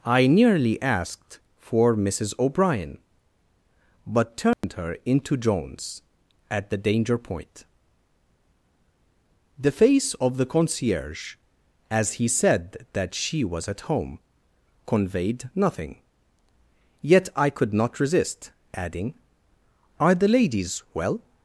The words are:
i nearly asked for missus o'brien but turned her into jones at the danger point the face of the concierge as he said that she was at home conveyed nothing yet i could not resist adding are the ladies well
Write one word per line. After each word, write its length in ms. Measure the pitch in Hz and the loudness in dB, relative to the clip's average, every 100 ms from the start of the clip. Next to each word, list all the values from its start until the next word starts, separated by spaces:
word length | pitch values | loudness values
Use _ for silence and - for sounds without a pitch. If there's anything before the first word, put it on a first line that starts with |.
i 220 | 120 127 | 2 4
nearly 560 | 131 180 240 180 117 110 | 6 6 6 4 2 0
asked 580 | 135 101 85 - _ - _ _ | -2 -2 -4 -12 _ -20 _ _
for 360 | - 113 117 | -2 2 4
missus 380 | 110 98 - 104 - | 2 -2 -2 -6 -2
o'brien 580 | 131 170 190 120 76 - _ _ _ _ _ _ _ _ _ _ - | -2 2 0 0 -6 -14 _ _ _ _ _ _ _ _ _ _ -2
but 320 | 113 113 - | -2 -2 -2
turned 340 | 226 240 - | -2 0 -4
her 220 | - 85 82 | -6 -8 -6
into 320 | - 135 - 139 | 0 0 0 -2
jones 680 | 117 95 67 - - - _ _ _ _ _ | 0 0 -4 -14 -14 -16 _ _ _ _ _
at 200 | 107 101 | -6 -4
the 80 | 101 | -4
danger 400 | 104 110 110 120 | 0 0 0 -2
point 480 | - 85 - - - _ _ _ _ _ _ _ _ _ _ _ _ _ _ _ _ _ _ - | -4 -10 -10 -20 -20 _ _ _ _ _ _ _ _ _ _ _ _ _ _ _ _ _ _ -2
the 140 | 143 | -2
face 420 | - 233 277 - - | 4 6 6 0 -2
of 160 | 127 127 | -2 0
the 80 | |
concierge 920 | 127 160 165 - 120 85 69 - - - _ _ _ _ _ | 0 2 0 0 -2 -2 -4 -14 -16 -18 _ _ _ _ _
as 240 | 110 107 | -2 -2
he 140 | - 117 | -2 -2
said 580 | - 196 107 87 - - | 2 2 0 -2 -18 -8
that 220 | 98 92 | -6 -4
she 280 | - - 160 | -6 -6 -4
was 240 | 101 85 92 | -4 -4 -6
at 220 | 101 - | -10 -4
home 300 | 143 69 69 _ _ _ _ _ _ | -4 -4 -12 _ _ _ _ _ _
conveyed 640 | - 113 98 92 92 123 127 | -2 0 0 -2 -4 -4 -8
nothing 460 | 185 196 - 76 - _ _ _ _ _ _ _ _ _ _ | -2 -2 -2 -12 -14 _ _ _ _ _ _ _ _ _ _
yet 300 | 143 185 185 | 4 4 4
i 160 | - 147 | 0 0
could 220 | - 117 | 0 0
not 280 | 104 120 - | 2 0 0
resist 520 | 139 165 - - - _ _ | 0 0 0 -8 -18 _ _
adding 400 | - 90 87 110 - _ _ _ _ _ _ _ _ | -8 -8 -6 -8 -10 _ _ _ _ _ _ _ _
are 160 | 156 | 2
the 140 | 180 202 | 4 4
ladies 560 | 247 202 110 87 - _ | 4 2 0 -4 -10 _
well 300 | - 95 220 _ _ | -4 -2 -4 _ _